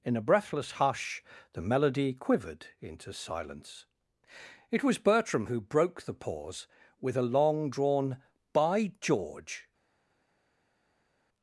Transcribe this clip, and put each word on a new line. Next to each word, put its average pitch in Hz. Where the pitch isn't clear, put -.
In 120
a 110
breathless 156
hush -
the 87
melody 135
quivered 104
into 82
silence. 73
It 233
was 269
Bertram 196
who 120
broke 156
the -
pause 80
with 131
a 123
long 151
drawn: 139
"By 180
George!" 82